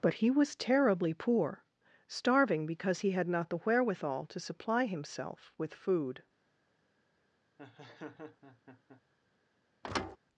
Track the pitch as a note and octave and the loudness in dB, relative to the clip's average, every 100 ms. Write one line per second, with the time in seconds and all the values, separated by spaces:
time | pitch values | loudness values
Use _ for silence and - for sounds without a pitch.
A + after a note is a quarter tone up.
0 | F3 - A3+ C4+ C#4+ - - C4+ C4+ F#3 | 2 4 2 4 2 0 2 4 4 4
1 | E3+ D#3+ - A#3 D3 - _ _ _ _ | 0 0 0 2 2 -4 _ _ _ _
2 | _ - B3 C4+ B3+ D#3+ D#3 E3 F#3 F3 | _ -2 2 4 4 0 -2 -4 -2 0
3 | G3+ F#3 F3 F3 E3+ F3 A3 A#3+ B3 F#3 | 0 0 0 -2 -2 -2 0 2 0 -2
4 | D3+ C3+ D#3 F3+ - F3 - A#3 B3+ E3+ | -4 -4 -6 -10 -10 -10 -2 -2 -2 -4
5 | D3 - B2+ - - - D#3 - - F3+ | -8 -10 -10 -12 -18 -8 -8 -6 -2 0
6 | C3+ C#3 _ _ _ _ _ _ _ _ | 0 -8 _ _ _ _ _ _ _ _
7 | _ _ _ _ _ _ C#3 - C3 - | _ _ _ _ _ _ -20 -20 -20 -16
8 | D3+ D3 D#3 _ C#3 B2 - B2 _ C3 | -16 -16 -20 _ -20 _ -20 -20 _ -20
9 | _ _ _ _ _ _ _ _ - - | _ _ _ _ _ _ _ _ -8 -6
10 | - - _ | -6 -14 _